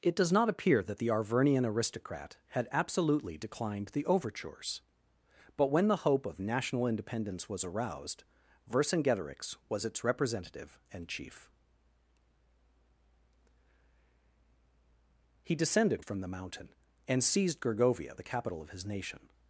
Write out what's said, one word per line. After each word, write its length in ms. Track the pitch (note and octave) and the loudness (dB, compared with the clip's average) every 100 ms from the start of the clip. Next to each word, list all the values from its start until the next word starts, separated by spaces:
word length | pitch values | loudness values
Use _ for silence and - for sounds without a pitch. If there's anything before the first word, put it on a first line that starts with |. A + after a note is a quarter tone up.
It 140 | E3+ | 2
does 160 | E3+ F3 | 2 4
not 180 | G3 A#3 | 4 4
appear 320 | - F#3+ B2 | 2 4 4
that 160 | F#2 G2+ | 4 -2
the 120 | A#2 | 0
Arvernian 540 | A2 G#2 A#2+ C#3+ C3 | 2 2 4 6 4
aristocrat 760 | A#2+ G#2+ A2 - - D#2 D2 - _ | 2 0 -2 -6 -10 -10 -10 -18 _
had 200 | C3 A2+ | -4 -2
absolutely 640 | C#3+ D#3 - D#3+ D3 F#2+ D#2 | -2 0 0 2 2 0 -8
declined 540 | A2 - A2 G2+ G2+ | -10 -6 -4 -4 -4
the 160 | D3 D3 | -4 2
overtures; 720 | F#3 A2 - D#2+ - - - _ _ _ _ _ - - - | 0 0 -8 -12 -12 -12 -12 _ _ _ _ _ -20 -16 0
but 120 | C#3 | 2
when 180 | D3+ G#3 | 4 4
the 200 | G3+ D3+ | 4 4
hope 180 | C3+ G#2 | 2 0
of 140 | D#2 | -6
national 480 | G2 B2 - B2 B2 | -2 -2 -2 0 0
independence 640 | G#2+ G2+ A#2 G#2 F2+ - | 0 -4 -6 -4 -8 -8
was 160 | F#2+ F#2 | -6 -4
aroused, 580 | G2 A#2 C#2+ C#2+ - _ _ _ _ - | -4 -4 -6 -10 -14 _ _ _ _ -2
Vercingetorix 880 | A#2+ D3 F3 C3+ G#2+ D2 C#2 - - _ | 0 2 2 2 2 -2 -10 -12 -14 _
was 160 | G#2+ | -4
its 180 | A2 - | -2 -2
representative 800 | A#2 - C3+ A2 E2+ - C#2 - _ | -2 0 -2 -2 -6 -12 -14 -18 _
and 200 | F2 E2+ | -14 -10
chief. 420 | - C2+ - - _ _ _ _ _ _ _ _ _ _ _ _ _ _ _ _ _ _ _ _ _ _ _ _ _ _ _ _ _ _ _ _ _ _ _ _ _ _ _ | -10 -10 -16 -20 _ _ _ _ _ _ _ _ _ _ _ _ _ _ _ _ _ _ _ _ _ _ _ _ _ _ _ _ _ _ _ _ _ _ _ _ _ _ _
He 100 | - | -4
descended 480 | D#3+ E3 G#3+ A3 A2 | 0 4 4 4 2
from 220 | - G2+ | -4 -6
the 140 | F#2+ | -6
mountain, 380 | F#2 F#2 - - _ _ _ - | -8 -10 -12 -16 _ _ _ 0
and 160 | C3 | 2
seized 380 | B2 G3+ F#3 D#3 | 4 2 2 0
Gergovia, 560 | A#2+ G#2+ B2 A#2 C#2 - | -2 4 4 4 -6 -12
the 60 | |
capital 400 | - A#2+ - E2+ | -6 -4 -4 -8
of 80 | D2+ | -10
his 160 | F#2 F#2+ | -10 -6
nation. 420 | G2+ - - - _ | -6 -6 -12 -20 _